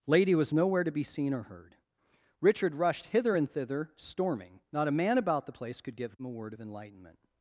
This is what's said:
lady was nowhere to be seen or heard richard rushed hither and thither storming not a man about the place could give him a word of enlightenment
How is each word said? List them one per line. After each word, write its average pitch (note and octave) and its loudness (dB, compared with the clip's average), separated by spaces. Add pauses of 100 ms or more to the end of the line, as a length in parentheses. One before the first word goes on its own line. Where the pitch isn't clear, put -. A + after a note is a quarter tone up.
lady F#3 6
was D#3 4
nowhere F3+ 2
to D#3+ 0
be D3 -4
seen C#3 -4
or B2 -4
heard F2 -18 (640)
richard F#3+ 4
rushed E3 0
hither A3+ 2
and D3+ 2
thither C#3 -4
storming G2+ -6 (120)
not D3+ 0
a C#3+ 0
man F#3+ 2
about E3+ 0
the C#3+ -10
place B2 -10
could A#2+ -10
give A#2+ -6
him C3 -10
a B2+ -8
word A2 -8
of A2 -14
enlightenment G#2 -14 (220)